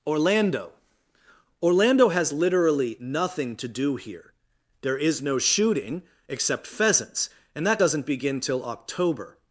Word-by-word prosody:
Orlando 185 +7 +1 0.9
orlando 215 +9 +5
has 170 -4 0
literally 155 -7 +1
nothing 145 -2 -4
to 125 - -7
do 130 +3 -3
here. - - -16 0.5
There 135 0 -2
is 155 -1 0
no 140 -2 -1
shooting, 205 - +2 0.3
except - - -2
pheasants, - - +2 0.2
and - - -4
that 220 -2 +2
doesn't 155 -7 +2
begin 135 -1 -3
till 130 -1 -2
October. 165 +7 -5
155 Hz, 125 wpm, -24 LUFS, 135-180 Hz, 0.9 s, orlando